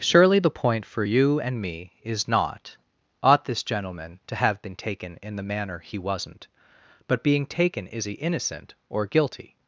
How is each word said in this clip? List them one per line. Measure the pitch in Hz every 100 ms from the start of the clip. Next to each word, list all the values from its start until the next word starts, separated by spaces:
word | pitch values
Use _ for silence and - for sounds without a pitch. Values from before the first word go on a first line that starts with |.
Surely | - 175 185 196
the | 175
point | - 120 113
for | - -
you | 101 117 139 147
and | 127 123
me | 95 82 90 _
is | 113 110 -
not, | 110 80 - - - _ _ _ _
ought | 131 143
this | - 117
gentleman | - 107 95 87 82 90 -
to | 113
have | 120 101
been | 98
taken | 92 110 101 87 87
in | 107
the | 104
manner | 98 104 101 87
he | - 104
wasn't; | 92 95 - 85 - _ _ _ _ _ -
but | 123
being | 147 143
taken, | 143 - 175 - 90
is | 113
he | 104
innocent | 107 165 170 - 78 - - _
or | 107
guilty?" | 101 156 143 - - _